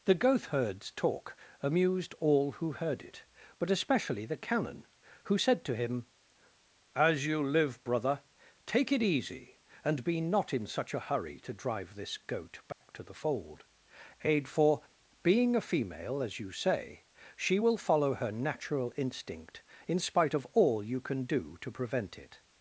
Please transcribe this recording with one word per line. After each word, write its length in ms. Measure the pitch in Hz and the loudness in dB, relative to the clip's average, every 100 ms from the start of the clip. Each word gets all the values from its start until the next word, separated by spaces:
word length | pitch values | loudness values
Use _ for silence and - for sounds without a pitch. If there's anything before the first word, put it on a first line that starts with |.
The 100 | - | 4
goatherd's 720 | 175 254 269 - 143 113 98 - | 6 6 4 2 0 0 -2 -10
talk 460 | - 165 - - - - - | 0 0 0 -8 -16 -20 -6
amused 540 | 143 170 185 185 170 - | 0 2 2 0 -4 -2
all 340 | 156 143 143 | 4 4 2
who 180 | - 165 | -4 -6
heard 320 | 135 165 135 | -2 -4 -4
it, 220 | - - - - - _ | -8 -18 -20 -20 -20 _
but 100 | 175 | 0
especially 560 | 190 - 262 - 104 | 0 2 0 2 -4
the 100 | 113 | -4
canon, 520 | 156 - 240 - - - _ - - | -8 -2 -2 -2 -8 -18 _ -20 -20
who 120 | - 202 | 0 2
said 260 | - 254 - | 4 2 0
to 100 | 113 | -2
him," 300 | 120 123 117 _ _ _ _ _ _ _ _ | -2 -2 -6 _ _ _ _ _ _ _ _
As 320 | 131 160 151 147 | 2 4 4 0
you 200 | 156 139 | 0 2
live, 380 | 156 147 123 | 4 2 -2
brother, 400 | - 120 127 147 _ _ - _ | 0 0 2 -2 _ _ -20 _
take 280 | - 240 285 | 0 0 2
it 100 | 269 | 2
easy, 560 | 214 143 - - 127 - _ - | 2 0 -2 -12 -14 -20 _ -4
and 180 | 147 147 | -2 0
be 200 | 147 165 | -2 -2
not 320 | 165 202 170 | 0 0 0
in 120 | 127 104 | -4 -2
such 280 | - - | -6 -4
a 60 | 131 | -6
hurry 380 | - 139 80 73 | -2 -4 -4 -10
to 120 | - | -12
drive 440 | 104 131 107 90 101 | -6 -4 -4 -8 -10
this 200 | 104 - | -10 -10
goat 440 | - 110 80 - _ | -8 -8 -8 -18 _
back 260 | - _ | -16 _
to 100 | - | -16
the 80 | 101 | -16
fold; 540 | 95 156 123 78 76 - _ _ - - - | -6 -4 -4 -8 -18 -20 _ _ -20 -20 -4
aid 240 | 160 151 131 | 0 0 0
for, 340 | - 151 143 - _ _ _ | 4 4 4 -4 _ _ _
being 340 | 170 220 240 | 4 4 4
a 60 | 240 | 2
female, 640 | - 160 101 80 90 139 | 0 -2 -2 -6 -6 -4
as 160 | 117 - | -4 -6
you 140 | 98 | -10
say, 500 | - 185 175 - - _ - - | -2 0 0 -4 -16 _ -20 -20
she 240 | - - 190 | -6 0 4
will 220 | 226 226 | 4 2
follow 340 | - 156 143 | 2 4 4
her 160 | 127 117 | 0 -4
natural 640 | 107 143 139 - 143 120 - | -2 -4 -4 -4 -2 -2 -2
instinct 680 | 131 - - 80 82 - _ - - | -4 -4 -12 -12 -14 -20 _ -14 -4
in 120 | 175 | -2
spite 360 | - 180 156 | 0 2 2
of 120 | 147 - | 0 0
all 300 | - 165 110 | 4 4 4
you 180 | 104 127 | -2 -6
can 240 | - 135 | -4 -4
do 320 | 123 117 76 85 | -2 -2 -2 -10
to 80 | - | -12
prevent 480 | 110 123 127 98 - | -8 -4 -2 -4 -12
it. 240 | 67 - _ _ | -18 -20 _ _